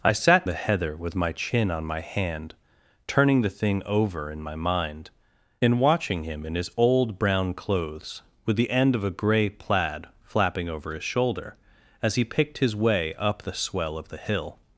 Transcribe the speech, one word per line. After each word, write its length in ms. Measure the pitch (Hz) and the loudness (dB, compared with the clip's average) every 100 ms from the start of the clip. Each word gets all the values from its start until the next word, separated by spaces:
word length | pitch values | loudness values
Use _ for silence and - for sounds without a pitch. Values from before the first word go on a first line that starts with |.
I 100 | - | 2
sat 360 | 107 - 180 | 2 4 4
the 100 | 92 | 2
heather 420 | 80 - 98 80 78 | -4 0 0 0 -4
with 200 | 85 87 | -4 -2
my 160 | 85 | -2
chin 400 | 82 - 120 101 | -2 -2 0 0
on 120 | 80 | -2
my 160 | 80 80 | -4 -6
hand, 540 | - - 90 78 80 - _ _ _ _ - | -4 -4 -2 -4 -10 -16 _ _ _ _ -2
turning 340 | - 139 135 | 2 4 4
the 80 | 104 | 2
thing 320 | - 107 98 | 0 0 0
over 480 | - 104 110 85 76 | 0 2 2 -2 -6
in 100 | 78 | -8
my 140 | 78 | -8
mind, 560 | 78 82 90 80 76 80 _ _ _ _ _ | -4 0 0 -2 -8 -16 _ _ _ _ _
and 200 | 120 120 | 2 4
watching 420 | 135 165 - 87 | 4 2 0 -4
him 240 | 80 76 78 | -4 -8 -4
in 80 | |
his 160 | 85 90 - | -4 -4 2
old 420 | 120 127 120 95 | 4 4 2 0
brown 360 | 101 95 92 | 0 2 0
clothes, 680 | 87 - 95 80 78 - - _ _ - | -4 -2 -2 -2 -8 -14 -16 _ _ -2
with 100 | 110 | 0
the 140 | 120 | 2
end 240 | 127 135 | 4 2
of 80 | 123 | 2
a 80 | 98 | -2
grey 400 | 90 104 110 104 | 0 2 2 2
plaid 560 | - - 98 82 76 - _ | -4 -2 0 0 -6 -14 _
flapping 460 | - 110 92 90 87 | -4 0 0 0 -4
over 240 | 80 80 | -6 -8
his 120 | 80 | -8
shoulder, 520 | - 123 127 104 - - _ _ _ _ | -4 0 0 -2 -10 -16 _ _ _ _
as 140 | 113 | 0
he 100 | 123 | 0
picked 340 | 117 - 147 - | 0 0 -2 0
his 180 | 127 104 | -2 2
way 380 | 113 101 80 | 2 2 0
up 280 | 80 104 - | -2 -2 -2
the 120 | - | -8
swell 440 | - - 92 80 78 | -6 -6 -4 -4 -6
of 120 | - | -10
the 80 | 87 | -10
hill. 420 | - 101 78 - _ | -4 -4 -4 -14 _